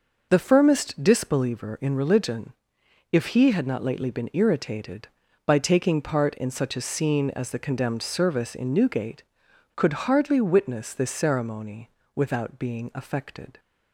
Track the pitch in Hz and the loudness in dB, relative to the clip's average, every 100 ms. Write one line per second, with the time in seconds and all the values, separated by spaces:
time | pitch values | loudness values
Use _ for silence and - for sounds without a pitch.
0 | _ _ _ 180 - 269 294 277 - - | _ _ _ 2 6 6 8 4 0 0
1 | 147 233 - 143 123 117 107 110 135 135 | 4 4 2 0 0 -4 -8 -6 -2 -2
2 | 143 214 - 117 - _ _ _ _ _ | 2 2 2 -8 -10 _ _ _ _ _
3 | _ 170 - 233 269 190 131 123 127 - | _ 0 2 4 4 4 -2 -2 -4 -4
4 | 127 123 117 165 226 151 - 107 - 98 | -4 -6 -6 0 2 0 -4 -10 -10 -14
5 | - _ _ _ - 147 - 180 175 156 | -16 _ _ _ 2 2 4 2 4 0
6 | - 151 147 - 127 - 131 127 - - | 0 0 0 -2 -6 -4 -6 -4 -8 -4
7 | 156 147 139 - 127 123 - 131 123 113 | 0 2 0 -4 -8 -6 -4 -2 -2 -4
8 | - - 180 135 117 - 127 147 254 - | -6 -2 0 0 -4 -6 -2 0 2 0
9 | 107 131 _ _ _ _ _ - 170 151 | -6 -12 _ _ _ _ _ 0 0 0
10 | - 277 285 277 202 185 156 117 - - | 0 0 2 0 2 2 0 -8 -10 -6
11 | 127 - 156 131 117 110 107 107 - _ | -6 -2 0 0 -4 -8 -12 -14 -18 _
12 | _ - 139 120 110 135 127 117 120 135 | _ -4 -2 -2 -6 -6 -6 -6 -8 -12
13 | - 143 - - - - _ _ _ | -6 -6 -6 -18 -18 -20 _ _ _